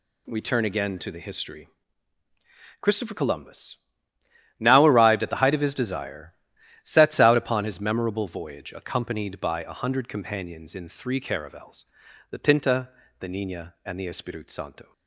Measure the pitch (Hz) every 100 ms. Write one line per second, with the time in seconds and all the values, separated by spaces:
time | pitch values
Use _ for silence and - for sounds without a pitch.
0 | _ _ - 110 - 120 110 98 101 92
1 | - 85 101 95 - 76 76 _ _ _
2 | _ _ _ _ _ _ - _ - 208
3 | 220 208 131 78 69 - - - _ _
4 | _ _ _ _ _ _ 113 131 151 123
5 | 113 110 107 - 135 147 143 139 110 80
6 | 67 73 78 _ _ _ _ _ - 160
7 | 151 - 117 120 - 110 107 92 104 113
8 | 117 104 98 92 80 73 - 85 - 123
9 | 117 107 101 95 90 82 82 82 127 135
10 | - 107 92 104 87 80 80 95 85 -
11 | 123 131 - 92 73 73 - - - _
12 | - - _ - - 147 139 127 127 _
13 | _ _ 92 95 95 87 82 _ 95 90
14 | 92 85 - 82 76 - 71 - - _